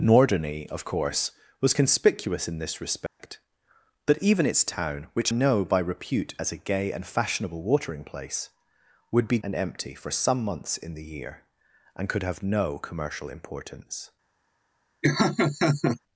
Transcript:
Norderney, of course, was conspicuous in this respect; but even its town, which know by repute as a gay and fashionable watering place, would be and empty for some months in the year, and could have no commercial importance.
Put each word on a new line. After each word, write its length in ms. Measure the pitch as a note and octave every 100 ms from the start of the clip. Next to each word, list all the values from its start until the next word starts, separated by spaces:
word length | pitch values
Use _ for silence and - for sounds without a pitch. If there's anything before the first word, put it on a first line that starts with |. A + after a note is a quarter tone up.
Norderney, 640 | A2+ A#2 C3+ F#2+ D#2 D2+ D2+
of 120 | E2
course, 480 | - F2 C#2+ - - _ _ _
was 140 | C3+
conspicuous 760 | - C3+ - G#2 - - F2 -
in 120 | D#2+
this 200 | D#2+ -
respect; 600 | D#2 - - _ - - _ _ _ _ _ _
but 120 | - D3
even 220 | G3+ G3
its 180 | C#3+ -
town, 440 | - - D#2+ D2 D2
which 200 | - -
know 320 | A#2+ C#3 A2
by 160 | F#2 F#2
repute 560 | F2 F2+ - B2 - -
as 100 | E2
a 60 | E2
gay 340 | - G2 G2
and 160 | - -
fashionable 560 | - A2+ - G2 E2
watering 400 | F2+ C#3+ - D2+
place, 460 | C#2+ D2 C#2 - - _ _ _ _ _ _
would 160 | A#2 A2
be 100 | A#2+
and 140 | G2+ E2+
empty 400 | F#2 - - -
for 160 | -
some 320 | - - B2+
months 340 | A2 D#2+ - -
in 160 | E2
the 100 | D#2
year, 380 | D#2 D2+ B1 - _ _ _ _ _ -
and 120 | F#2+
could 140 | G2+
have 220 | F#2 F2
no 340 | G2 G#2+ F2 C#2+
commercial 520 | - E2 D2+ - D2
importance. 840 | D2 - C#2+ - - - - - _ _ _ _ _ _ _ _ _ D3 D3 G3+ - D#3+ D3 E3+ D3 C#3 - _